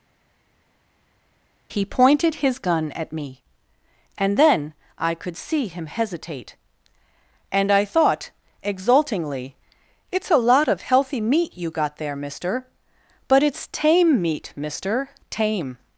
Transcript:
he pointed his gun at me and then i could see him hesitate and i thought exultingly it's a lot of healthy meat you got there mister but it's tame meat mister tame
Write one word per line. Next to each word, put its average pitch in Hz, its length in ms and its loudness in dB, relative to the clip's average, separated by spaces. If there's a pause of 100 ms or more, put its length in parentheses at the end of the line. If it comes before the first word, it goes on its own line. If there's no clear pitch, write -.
(1700)
he 196 140 -2
pointed 285 500 2
his 262 240 -2
gun 160 360 -2
at - 200 -8
me 143 300 -10 (760)
and 202 200 0
then 202 360 2 (240)
i 165 160 -2
could 170 240 -8
see 294 300 -4
him 165 180 -8
hesitate 165 720 -8 (960)
and 196 200 0
i 202 140 4
thought 254 460 0 (320)
exultingly 185 920 0 (560)
it's 370 200 -2
a 262 120 4
lot 254 240 4
of 226 140 0
healthy 262 400 0
meat 277 340 0
you 175 140 -6
got 151 300 -4
there 147 160 -4
mister 175 500 -6 (640)
but 269 160 6
it's - 280 -2
tame 320 480 4
meat 165 360 -2
mister 196 560 -4 (180)
tame 202 480 -4 (200)